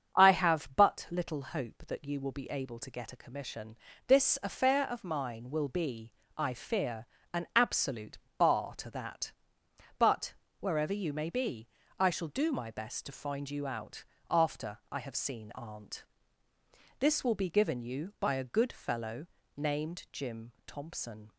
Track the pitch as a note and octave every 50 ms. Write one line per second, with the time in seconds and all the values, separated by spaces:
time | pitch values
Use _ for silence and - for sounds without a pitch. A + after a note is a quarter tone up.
0 | _ _ _ - F#3+ F#3+ F#3 D#3+ F#3 E3+ E3 D#3 - - - - G3+ E3+ - -
1 | - - E3+ F3 E3+ - D#3+ C#3+ C#3 - - E3 B2 A2+ - _ - - B2 -
2 | - C#3 C#3+ C#3 C3+ C3+ - C#3+ C3 - - C#3 C3 B2+ A#2+ A#2 - C3 - B2+
3 | A#2 - - - - - B2 C#3+ C3+ - - A#2 G#2+ A2+ - - - - - -
4 | _ - C4 C#4 C4 - - - - F#3+ - - C4 C4 C4+ C#4+ C#4 - A#3+ A#3
5 | - F3 D#3+ D3 C3+ B2 A#2 A2+ A#2+ B2 C#3+ D#3 D3 C3+ - F3+ E3+ C#3+ A#2+ A2+
6 | A2+ A#2 _ _ _ _ _ - D3+ C3+ B2 - - - A#3 G#3 D3+ B2 A2+ A2
7 | A2+ _ _ _ _ _ - F3 F3+ - _ A3+ - - - - - - B2 A2+
8 | G#2+ - - - _ _ _ _ - D#3+ B2+ G#2+ G#2 G2+ A2 - - A#2+ G#2 C3+
9 | A2+ - - - - - _ _ _ _ _ _ _ _ _ - - - - _
10 | A#3 G#3+ - - - - - - _ _ _ _ - G3 E3 D3+ D3+ D#3 G3 G#3
11 | G3+ D#3 C#3+ D3+ D#3 E3+ - B3 C4 G#3+ B2+ A2 A2 _ _ _ _ _ - _
12 | F#3+ F#3 E3+ - E3+ D3 - C4 D4 E4 C#4+ D3 A#2 A2+ - - A2 A2 - -
13 | - - - - - C#3+ C#3+ C#3 C#3+ C#3 C#3+ C#3+ C#3+ C#3 B2 A2 G2+ G2+ - -
14 | - _ _ _ _ - - E3+ E3 D#3 - - - G#2+ G2+ - _ _ - C3+
15 | A#2 C3+ - - - - C3 A2+ G#2+ G#2 - - A#2+ G#2+ G#2+ G#2+ G#2 - - -
16 | - _ _ _ _ _ _ _ _ _ _ _ _ _ _ - - - _ _
17 | C4 D4+ D4+ - - B3 A3 - G3 F3 - G3+ G#3 F3+ C3+ B2 A#2+ A#2+ B2+ C#3
18 | D#3+ G3 _ _ - - C3+ C3+ C3 B2 - G#3+ B3 B3 - - - - B2 A#2
19 | A2+ A2+ A2+ B2+ D#3+ _ _ _ _ _ _ - D3 D3+ D3 D3+ D#3 D#3+ F3 -
20 | - _ - - C#3 B2 A2+ A2+ A2+ A#2 _ _ _ - - D3 D3 E3 - -
21 | - B2 G#2+ G#2+ G#2+ A2 _